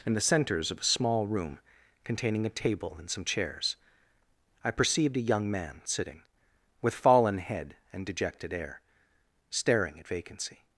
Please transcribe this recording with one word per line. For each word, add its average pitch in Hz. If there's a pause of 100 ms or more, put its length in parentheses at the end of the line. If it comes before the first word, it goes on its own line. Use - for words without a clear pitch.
In 117
the 107
centers 139
of -
a -
small 117
room 87 (440)
containing 110
a 113
table 95
and 82
some 95
chairs, - (880)
I 117
perceived 135
a 127
young 107
man 80
sitting, - (580)
with 117
fallen 120
head 87 (180)
and 92
dejected 90
air, 78 (680)
staring 90
at 82
vacancy. - (180)